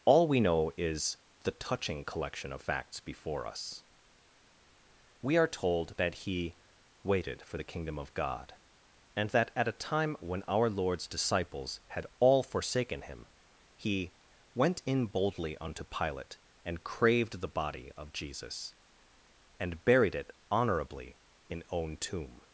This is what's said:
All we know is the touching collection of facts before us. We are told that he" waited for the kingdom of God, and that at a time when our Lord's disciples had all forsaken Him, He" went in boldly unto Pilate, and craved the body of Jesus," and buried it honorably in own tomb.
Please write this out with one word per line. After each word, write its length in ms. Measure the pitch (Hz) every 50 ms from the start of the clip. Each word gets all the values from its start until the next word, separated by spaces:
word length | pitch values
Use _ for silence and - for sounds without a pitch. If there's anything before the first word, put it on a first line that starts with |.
| _
All 240 | 117 135 165 175
we 120 | 156 143 127
know 320 | 107 90 85 80 78 80 -
is 400 | - 87 80 80 76 - - - - _ _ _ _ -
the 80 | 95
touching 520 | - - - - 127 - - - 80 73 73
collection 480 | - - 82 76 71 - - - 69
of 100 | 67 64
facts 380 | - - 73 67 64 - - -
before 460 | _ 78 73 - - 80 76 67 58
us. 380 | 55 - - - - - - _ _ _ _ _ _ _ _ _ _ _ _ _ _ _ _ _ _ _ _ _ - - _ _ _ _ _
We 160 | - 135 156
are 100 | 170 165
told 480 | 156 - - - 90 87 85 82 82 -
that 180 | - 92 87 82
he" 400 | - - 101 92 90 85 82 - - - _ _ _ _ _ _ _ -
waited 400 | 95 98 92 82 69 65 69 -
for 140 | - -
the 100 | 78 78
kingdom 340 | - - 87 82 78 76 73
of 140 | 71 -
God, 400 | - - 78 69 65 62 60 - - - _ _ _ _ _ _ _ _ _ _ _
and 160 | 104 107 104
that 240 | - 120 113 - -
at 140 | 127 117 117
a 120 | 107 -
time 360 | - - 156 156 156 151 151 -
when 240 | - 85 90 95 95 -
our 200 | 95 107 117 117
Lord's 380 | 101 98 92 92 90 87 -
disciples 720 | - - - - - 110 95 87 - - 71 67 67 - - - -
had 180 | - - - - - _
all 240 | 123 131 135 135
forsaken 600 | 123 - - 98 - - - 123 120 - - 69
Him, 240 | - - 67 57 57 - - _ _ _ _ _ - _ -
He" 360 | - - 110 101 95 90 87 - _ _ _ - _ _ _ _
went 280 | 120 131 175 185 - -
in 220 | 135 135 135 123
boldly 500 | 101 - 95 95 101 - - 85 78 76 -
unto 260 | 80 82 82 - 90
Pilate, 540 | - - - 87 78 69 67 65 - - - _ _ _ - _
and 180 | 87 87 82
craved 580 | - - - - 120 113 120 120 117 107 - 87
the 140 | 92 82 -
body 380 | 82 78 73 69 67 64 67 -
of 160 | - 78 78
Jesus," 640 | - - - 71 69 - 60 57 - - - - - _ _ _ _ _ - _ _ - _ _ _ _ _ _ - _
and 260 | 95 90 85 80 -
buried 300 | 123 123 131 117 87 76
it 180 | 71 69 - - _ _ _
honorably 680 | 101 110 123 117 92 80 71 69 - 67 64 60 - _ _ _ _ _ _ -
in 140 | 87 85 - -
own 260 | 92 85 82 80 78
tomb. 440 | - - - - 87 76 64 60 - - _